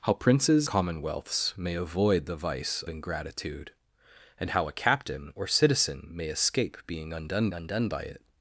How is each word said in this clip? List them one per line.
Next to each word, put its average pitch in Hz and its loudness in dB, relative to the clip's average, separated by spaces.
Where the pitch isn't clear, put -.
How 107 4
Princes 143 6
Commonwealths 82 -2
may 87 -2
avoid 87 4
the 85 -4
vice 73 -4
Ingratitude; 78 -8
and 90 -4
how 85 0
a 71 -8
Captain 76 0
or - -4
Citizen - 2
may 82 -6
escape - -2
being 80 -6
undone 90 0
undone 98 -2
by 78 -2
it. - -10